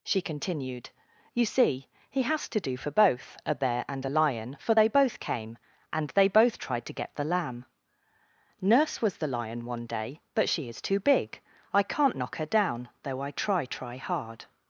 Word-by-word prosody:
She 190 - +1
continued 145 -6 -4 0.5
"You 240 0 +4
see, 135 - +2 0.2
he 265 -1 0
has 310 +5 -1
to 215 - 0
do 130 -9 -3
for 125 - -5
both, 145 -6 +3
a 150 - +1
bear 125 -4 -1
and 135 -1 -5
a - - -1
lion, 135 -4 +1
for 225 - +2
they 220 0 +6
both 275 -1 +3
came, 115 0 -4 0.4
and 155 -2 -1
they 195 -1 +5
both 220 +4 +5
tried 120 -2 -3
to - - -7
get - - -6
the 145 - -2
lamb. 150 -7 -2 1.0
Nurse 240 +11 +4
was 215 -5 0
the 155 - -2
lion 120 -2 -4
one 120 -1 -5
day, 115 +6 -5
but - - +2
she 155 -8 0
is 115 - -10
too 195 +1 +1
big; 280 +8 +2 0.3
I 200 - +5
can't 275 - +1
knock 125 -1 -4
her 155 - -3
down, 135 - +1
though 135 -1 -4
I 140 +1 -4
try 190 -4 0
try 125 -1 -7
hard." 130 -6 -5
145 Hz, 195 wpm, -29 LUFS, 125-200 Hz, 1.0 s, they